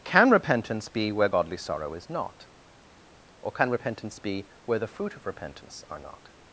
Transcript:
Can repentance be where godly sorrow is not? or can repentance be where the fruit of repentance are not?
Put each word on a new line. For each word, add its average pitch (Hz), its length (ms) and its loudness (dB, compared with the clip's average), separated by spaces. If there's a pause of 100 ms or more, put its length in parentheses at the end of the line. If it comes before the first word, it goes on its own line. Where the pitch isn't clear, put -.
Can 214 260 8
repentance 120 600 2
be 107 220 0
where 104 180 4
godly 87 300 2
sorrow 78 380 -6
is 87 140 -12
not? 156 380 -8 (920)
or - 120 -6
can 127 180 0
repentance 113 480 -4
be 98 300 -6 (160)
where 113 140 0
the 110 80 -4
fruit - 280 -6
of - 120 -12
repentance - 640 -12
are 76 100 -10
not? - 320 -18 (220)